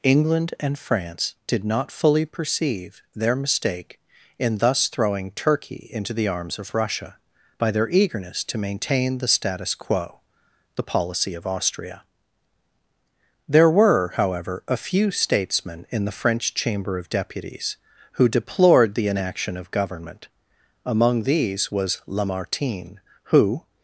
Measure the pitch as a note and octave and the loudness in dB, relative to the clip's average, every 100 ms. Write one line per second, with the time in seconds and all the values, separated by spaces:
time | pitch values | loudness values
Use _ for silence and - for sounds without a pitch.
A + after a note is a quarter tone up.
0 | C#3 C#3 D#3 E3 E3 - C#3 C#3+ - G#2+ | 6 4 4 0 -2 -4 -4 -4 0 -2
1 | E2+ E2+ - _ - A2+ G#2 A2+ C3 - | 0 -6 -8 _ -4 -2 0 -2 -2 2
2 | D#3 D3+ D#3 - D#3 - D#3 G2+ F2+ - | 2 2 -2 -6 -6 -2 -2 -4 -8 -16
3 | _ G#2+ A2 C3 C#3 - A2 F2+ - - | _ -2 0 0 -2 -2 -2 -4 -10 -20
4 | _ _ _ - B2 G#2+ A#2+ C3+ - - | _ _ _ -4 -2 2 2 2 -2 0
5 | G#2+ G2 F#2+ - - D3+ - G#2+ - A2+ | 0 0 -6 -2 0 0 -2 -14 -8 -8
6 | G2+ A2+ G#2+ F2 F2 - G2 A2+ G#2+ - | -4 -2 -2 -2 -6 -10 -4 -2 -2 -4
7 | - - _ _ _ _ A2+ G#2+ A2+ F#3+ | -8 -18 _ _ _ _ 0 2 2 4
8 | G3+ G2 F2+ - - A2+ G2+ G2+ - C3+ | 2 0 -6 -8 -6 -4 -4 -4 0 0
9 | B2+ B2+ B2 - G2 F#2 F2+ - - G2 | 0 -2 0 0 0 -4 -6 -8 -2 -2
10 | E2+ - _ _ _ _ _ - - G2+ | -2 -12 _ _ _ _ _ -10 -2 0
11 | F2+ F2+ - E2+ F#2+ F#2 - - F2+ F#2 | 0 -4 -4 -4 -4 -2 -4 -4 -12 -14
12 | _ _ _ _ _ _ _ _ _ _ | _ _ _ _ _ _ _ _ _ _
13 | _ _ _ _ - D3 E3 E3+ A3 A#2 | _ _ _ _ 4 6 8 6 6 4
14 | F2+ - G2 F2+ F2+ F#2 - B2+ - F#3 | 2 0 0 0 -4 -8 -4 -4 0 0
15 | G#3+ - - A2 F#2+ - F#2 E2+ - A2+ | 0 0 0 0 0 -4 -6 -12 -6 -4
16 | G2+ - A#2+ A2+ - - - G2+ F#2+ F#2 | -2 0 0 0 -2 -4 -4 -4 -4 -6
17 | F2 G#2 F2+ F#2+ F#2+ - - - _ _ | -2 -4 -4 -8 -10 -10 -10 -10 _ _
18 | - - B2 A#2 - - F3+ D3 A2+ A2 | -14 2 4 4 -2 4 6 8 4 2
19 | G#2 G2+ F#2 - - F2+ F2+ G#2 G2 E2+ | -2 0 -4 -6 -6 -6 -4 -2 -2 -6
20 | E2 E2 - _ _ _ _ _ - A2 | -12 -16 -20 _ _ _ _ _ -2 2
21 | A#2+ A#2+ A2 D#3+ A2 G2 - G2+ F#2+ - | 4 2 0 0 0 -2 -2 -2 -2 -6
22 | - G2 G2 F#2+ F2+ - C#3 F#2+ F2 F#2+ | -4 -2 -2 -2 -6 -4 -4 -4 -8 -18
23 | _ _ - D3+ G2+ C3+ _ _ | _ _ 4 4 4 0 _ _